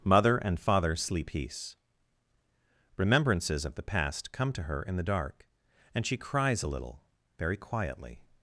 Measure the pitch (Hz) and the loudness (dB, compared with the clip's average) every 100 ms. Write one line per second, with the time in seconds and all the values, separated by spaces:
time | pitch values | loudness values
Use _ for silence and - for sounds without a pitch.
0 | 98 98 110 123 101 85 - 98 82 85 | 8 6 8 4 0 0 2 4 4 0
1 | - 87 - 82 - - - - _ _ | -2 -2 -2 -6 -6 -8 -14 -16 _ _
2 | _ _ _ _ _ _ _ _ _ - | _ _ _ _ _ _ _ _ _ 0
3 | 95 135 139 90 - 76 69 - - 95 | 4 4 4 2 0 -2 -4 -8 -4 -2
4 | 71 - - - 131 - 73 71 - 92 | -2 -4 -12 -4 -4 -4 -4 -6 -4 -4
5 | 85 98 69 - _ _ _ _ _ 123 | 0 0 -2 -10 _ _ _ _ _ -4
6 | 110 127 - 143 135 117 80 67 62 64 | -4 -6 -4 0 0 0 -2 -6 -8 -14
7 | _ _ _ _ 80 101 - 113 82 - | _ _ _ _ -4 -4 -4 -4 -4 -6
8 | 62 60 - _ | -12 -16 -20 _